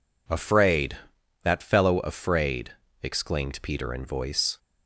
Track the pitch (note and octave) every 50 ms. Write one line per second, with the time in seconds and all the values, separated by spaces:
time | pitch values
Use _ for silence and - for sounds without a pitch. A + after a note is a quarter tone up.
0 | _ _ _ _ _ - E2 D2+ - - G#2+ G#2+ G2+ F#2+ E2+ D2+ C#2+ B1+ - -
1 | - - _ _ _ _ _ _ _ F2 F2 - - - - G2+ F#2+ F#2 F2+ F2+
2 | - D2+ - - - F#2 F2 E2 D2+ C#2 C2 A#1+ A#1 - - _ _ _ _ _
3 | - C2+ - - - - E2+ D2 C#2 C#2 C2+ - - - D2 C#2 B1+ A#1+ B1 B1+
4 | C2 B1+ C#2 C2 B1+ C#2 D2 - - - - _ _ _ _ _ _